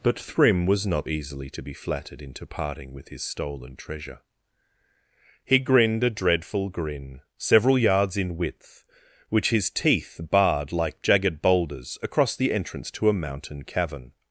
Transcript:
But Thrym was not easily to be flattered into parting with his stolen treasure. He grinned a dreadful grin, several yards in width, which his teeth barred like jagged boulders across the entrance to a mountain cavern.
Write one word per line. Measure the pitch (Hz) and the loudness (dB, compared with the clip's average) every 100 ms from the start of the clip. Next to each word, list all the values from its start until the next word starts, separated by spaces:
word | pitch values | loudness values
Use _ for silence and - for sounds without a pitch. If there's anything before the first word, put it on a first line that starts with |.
But | 113 - | 0 -2
Thrym | - - 135 90 | -4 4 6 6
was | 90 101 101 | 4 2 2
not | 80 73 | -2 0
easily | 78 69 69 69 | -6 -6 -10 -10
to | - | -10
be | 69 | -10
flattered | 67 - 73 - - | -10 -6 -6 -6 -14
into | 69 - | -12 -12
parting | - - 76 71 67 | -12 -6 -6 -6 -12
with | 67 - | -14 -14
his | 71 | -12
stolen | - - 73 71 65 | -10 -6 -6 -6 -12
treasure. | 67 - 78 69 65 _ _ _ _ _ _ _ _ _ _ _ _ | -14 -10 -10 -10 -16 _ _ _ _ _ _ _ _ _ _ _ _
He | - 135 | 0 0
grinned | 131 131 113 110 | 4 4 4 2
a | 117 | -2
dreadful | 107 90 85 - 101 98 | 0 0 0 0 -4 -4
grin, | 87 78 71 67 65 _ _ | -4 -6 -6 -10 -16 _ _
several | - 110 117 131 | 4 6 6 4
yards | 110 95 101 98 | 4 4 2 0
in | 92 82 | -2 -2
width, | 82 - - - _ _ _ _ _ | -4 -4 -20 -20 _ _ _ _ _
which | 110 - | 0 2
his | 113 - | 0 0
teeth | - 160 101 - - 82 | -2 2 2 -2 -12 2
barred | 98 95 73 73 | 4 4 2 -2
like | 85 80 - | -2 -2 -2
jagged | - 101 95 78 | 2 4 2 2
boulders | 92 92 82 69 64 - | 4 4 2 -6 -12 -8
across | 113 - 131 - | -4 0 0 0
the | 131 | 0
entrance | 101 90 71 - | 0 -4 -8 -10
to | - 107 | 0 2
a | |
mountain | 101 76 69 - 71 | 2 -4 -8 -8 -10
cavern. | 69 92 85 73 64 _ _ | -4 -2 -2 -4 -12 _ _